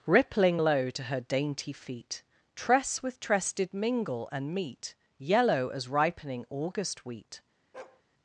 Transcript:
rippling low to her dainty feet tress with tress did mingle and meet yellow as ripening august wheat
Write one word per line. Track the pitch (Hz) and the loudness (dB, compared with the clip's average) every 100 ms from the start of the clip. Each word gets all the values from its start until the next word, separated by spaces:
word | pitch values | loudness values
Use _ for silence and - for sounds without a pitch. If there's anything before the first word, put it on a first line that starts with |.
| - | 6
rippling | 196 269 - 185 | 4 4 4 4
low | 170 156 143 127 | 4 2 2 0
to | - | -4
her | 120 131 | -4 -4
dainty | 123 135 147 143 - | 0 0 0 -4 -8
feet | 139 - 120 - - _ _ _ | -10 -10 -12 -10 -14 _ _ _
tress | - - 262 262 - | -8 4 4 4 -6
with | 262 - | -6 -8
tress | - 202 - | 0 0 0
did | - 185 | -2 -2
mingle | 196 226 247 180 120 113 | 0 0 0 -2 -4 -4
and | 143 139 | -4 -4
meet | 185 160 - - - _ _ | -4 -6 -8 -14 -16 _ _
yellow | 139 214 240 147 127 | 2 4 4 2 0
as | 135 123 | -4 -2
ripening | 143 160 - 147 123 - | 2 2 0 -8 -8 -6
august | 139 165 208 180 - | -6 -4 -4 -6 -8
wheat | 123 117 - - _ _ _ - - _ _ _ | -10 -12 -12 -20 _ _ _ -18 -18 _ _ _